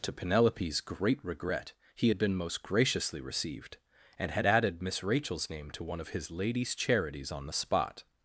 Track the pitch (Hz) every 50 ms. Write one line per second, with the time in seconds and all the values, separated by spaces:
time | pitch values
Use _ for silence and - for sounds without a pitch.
0 | - - 78 - - 87 95 113 117 113 - - 92 80 76 - - - 87 -
1 | 92 110 135 - - 87 82 - 82 87 90 64 - - - _ _ _ _ -
2 | 120 117 107 92 107 98 95 92 87 85 - - - - 92 110 131 - - -
3 | - - - 73 65 65 - - - 85 69 - - - - _ _ _ _ _
4 | _ _ _ - 87 87 - 101 - 98 107 117 117 101 85 85 92 92 - -
5 | - 95 117 143 147 - 90 78 - - 82 76 73 78 - - 87 82 87 82
6 | 78 - - 90 78 - 85 85 98 113 120 123 123 - - - - - 123 107
7 | 85 73 71 71 67 - 82 71 69 73 - - - _ 98 87 69 - - -
8 | - _ _ _